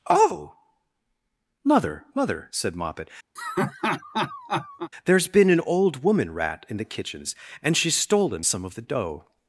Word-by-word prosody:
"Oh! 440 0 +4 1.1
Mother, 290 -1 +2
Mother," 275 -1 -2
said - - -2
Moppet, - - -8 2.0
"there's 180 0 +5
been 195 +1 +6
an 170 -2 +6
old 170 -5 +1
woman 195 - +2
rat - - -4
in - - -7
the - - -6
kitchens, 75 -1 -7 0.3
and 155 +3 +2
she's 165 -1 +4
stolen 185 - +2
some 90 +2 +2
of 95 -1 -11
the 115 - -12
dough!" 115 - -6
175 Hz, 135 wpm, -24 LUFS, 130-205 Hz, 2.0 s, been